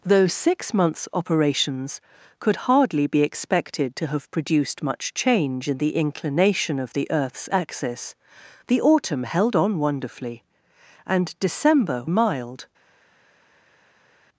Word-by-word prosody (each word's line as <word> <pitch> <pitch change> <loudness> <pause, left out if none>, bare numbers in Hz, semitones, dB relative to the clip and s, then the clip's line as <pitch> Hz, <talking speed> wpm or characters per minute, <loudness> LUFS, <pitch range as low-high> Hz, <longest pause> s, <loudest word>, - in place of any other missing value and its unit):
Though 195 0 +6
six 330 - -1
months' 175 -6 +1
operations 145 -5 0 0.4
could 210 +3 -1
hardly 250 - +4
be 145 0 +2
expected 145 -3 -1
to 160 - -3
have 150 -1 -6
produced 150 -3 -1
much 135 -3 -4
change 150 - +1
in 140 -2 -1
the 150 +2 -1
inclination 155 +1 +1
of 130 -3 -7
the 140 - -1
earth's 140 -5 -2
axis, 155 -9 -3 0.5
the 250 0 +2
autumn 225 - +3
held 195 - +1
on 200 -1 +2
wonderfully, 130 -5 -4 0.6
and 180 -3 -1
December 195 - +2
mild. 140 - -1
155 Hz, 115 wpm, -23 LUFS, 140-190 Hz, 0.6 s, Though